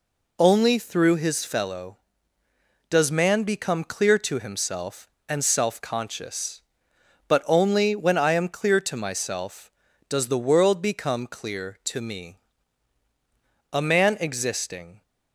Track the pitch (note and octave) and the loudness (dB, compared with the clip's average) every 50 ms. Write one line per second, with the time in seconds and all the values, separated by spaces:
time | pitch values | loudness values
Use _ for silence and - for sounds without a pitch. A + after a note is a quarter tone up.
0 | _ _ _ _ _ _ _ - E3+ F3+ G3 G#3+ A3+ A#3+ B3 A3+ - - - F3 | _ _ _ _ _ _ _ 4 6 6 6 6 6 4 2 2 -2 -4 0 2
1 | E3 E3+ E3+ D#3+ D3+ E3 D3 - - - - A#2 G2+ F#2+ F#2 F2+ F2+ F#2 G2+ _ | 4 4 2 2 0 -4 -4 -4 -6 -4 -4 -4 -4 -4 -6 -10 -12 -14 -16 _
2 | _ _ _ _ _ _ _ _ _ _ _ _ _ _ _ _ _ _ - E3 | _ _ _ _ _ _ _ _ _ _ _ _ _ _ _ _ _ _ 2 2
3 | D#3 C3+ D#3 D#3+ E3+ F#3 G3+ A3 A3 G3 G#3+ - - - F3 E3 D#3+ _ - - | 2 2 2 2 2 2 2 0 0 -4 -4 -4 -2 -2 -2 -2 -4 _ -4 0
4 | G#3 G#3 G#3+ G#3 - - D3+ A#2+ A2 G#2+ G2 - - - F#2+ F2+ F2 G2 - - | 4 4 4 2 2 -4 -6 -4 -6 -8 -6 -6 -6 -6 -6 -6 -8 -8 -10 -14
5 | - _ _ _ _ - D3+ D3 C3+ - - - A#2+ A2+ - - - - - A2+ | -20 _ _ _ _ -6 -4 -2 0 0 2 2 0 0 -2 -6 -10 -6 -6 -6
6 | A2+ G#2 - - - - - - - - - - _ _ _ _ _ _ _ _ | -6 -8 -10 -12 -12 -10 -10 -8 -8 -10 -10 -14 _ _ _ _ _ _ _ _
7 | _ _ _ _ _ _ D3+ C#3 - - E3 E3+ F#3+ G3+ G3+ G#3 G#3 G#3 G#3 G#3 | _ _ _ _ _ _ 0 2 4 4 4 4 4 4 2 2 2 2 0 0
8 | D3+ F3 F3+ E3+ C#3+ D#3 E3 E3+ F3 F3+ - - - G3+ F#3+ G3 F#3+ - D3 A#2+ | 0 2 2 4 2 2 2 2 0 -2 -6 -2 0 2 2 2 0 -2 -8 -6
9 | G#2+ G2 F#2+ - - - G2 F2+ F#2 G2 - - - _ _ _ _ _ _ _ | -6 -6 -6 -6 -6 -6 -6 -6 -6 -8 -12 -18 -20 _ _ _ _ _ _ _
10 | _ _ C#3 C#3 B2 A#2+ C3+ B2 A#2+ C3 D3 E3+ F#3 G3 G3+ F3 F3 G#3 G3+ - | _ _ -2 -2 0 0 -2 -2 2 4 4 6 6 4 2 0 -2 -4 -4 -2
11 | - D3 B2 A#2+ B2 - - - - A2 G2+ F#2+ F#2+ F#2+ G2 _ _ - - C3 | -4 -4 -4 -4 -6 -10 -12 -10 -10 -8 -8 -8 -8 -10 -14 _ _ -8 -8 -6
12 | A#2 A2+ G#2 F#2 F2 E2+ F#2+ _ _ _ _ _ _ _ _ _ _ _ _ _ | -8 -8 -8 -10 -12 -14 -20 _ _ _ _ _ _ _ _ _ _ _ _ _
13 | _ _ _ _ _ _ _ _ _ _ _ _ _ _ - C#3+ D3+ D#3 E3 F3 | _ _ _ _ _ _ _ _ _ _ _ _ _ _ -4 -2 0 2 2 4
14 | F#3+ G#3 G#3+ G#3 F3 D#3 B2+ B2 B2 B2 G#2+ - - - F#2 F2+ E2+ E2+ F#2+ A2 | 4 2 2 0 -6 -6 -6 -4 -4 -4 -4 -4 -8 -8 -10 -14 -14 -18 -20 _
15 | _ _ _ _ _ _ | _ _ _ _ _ _